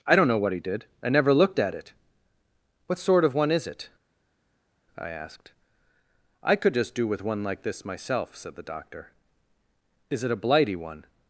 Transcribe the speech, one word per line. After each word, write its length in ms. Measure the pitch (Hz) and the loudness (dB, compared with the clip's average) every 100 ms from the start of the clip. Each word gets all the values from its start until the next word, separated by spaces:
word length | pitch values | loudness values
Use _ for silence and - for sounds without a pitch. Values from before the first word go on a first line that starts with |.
| - | 6
I 80 | |
don't 120 | 175 147 | 6 6
know 100 | 113 | 2
what 160 | 101 | 0
he 60 | 90 | -2
did. 260 | 92 104 - _ | -4 -8 -8 _
I 60 | 120 | 0
never 240 | 143 139 | 2 4
looked 260 | 139 190 165 | 4 4 2
at 160 | 98 | -2
it. 180 | 85 - _ _ _ _ _ _ _ _ _ _ | -4 -14 _ _ _ _ _ _ _ _ _ _
"What 120 | 180 | -4
sort 240 | - 185 | 2 4
of 80 | 160 | 4
one 180 | 135 147 | 2 0
is 160 | 165 - | 0 -2
it?" 220 | - - _ _ _ _ _ _ _ _ _ _ - | -12 -18 _ _ _ _ _ _ _ _ _ _ -12
I 120 | 85 | -10
asked. 440 | 80 78 - - _ _ _ _ _ _ _ _ _ | -10 -12 -16 -20 _ _ _ _ _ _ _ _ _
"I 120 | - | 0
could 200 | 202 202 | 2 2
just 200 | 123 113 | 2 -2
do 120 | - 113 | -2 -2
with 160 | 98 | -2
one 200 | 101 104 | -2 -4
like 200 | 101 92 | -4 -4
this 220 | 110 - | -6 -8
myself," 500 | 98 92 - 123 90 | -10 -12 -4 -4 -4
said 200 | - 85 | -10 -14
the 80 | 71 | -14
doctor. 480 | 73 80 - 78 - _ _ _ _ _ _ _ _ _ _ | -12 -12 -12 -18 -18 _ _ _ _ _ _ _ _ _ _
"Is 140 | 131 | -4
it 80 | 123 | -2
a 60 | 113 | -2
Blighty 380 | 113 147 127 | 2 2 2
one?" 300 | 90 82 78 - _ | -2 -8 -14 -20 _